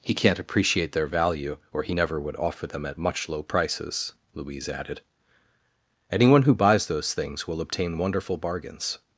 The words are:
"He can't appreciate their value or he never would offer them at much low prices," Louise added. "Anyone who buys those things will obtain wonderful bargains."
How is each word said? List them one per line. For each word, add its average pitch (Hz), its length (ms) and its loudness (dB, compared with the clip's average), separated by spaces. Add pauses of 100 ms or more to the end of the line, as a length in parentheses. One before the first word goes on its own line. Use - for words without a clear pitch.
"He - 120 -2
can't 95 260 4
appreciate - 540 0
their 78 140 0
value 80 500 0 (160)
or 76 100 -2
he 90 100 -2
never 82 300 0
would 73 160 -6
offer 82 300 -4
them 73 180 -8
at 71 120 -8
much 87 300 -2
low 78 160 -6
prices," - 720 -4 (220)
Louise 71 340 -8
added. 69 320 -8 (1080)
"Anyone 123 320 8
who 127 120 6
buys 101 320 4
those 76 260 -2
things 73 340 -6
will 82 140 -4
obtain 82 360 -4
wonderful 92 400 -2
bargains." 85 640 -6 (180)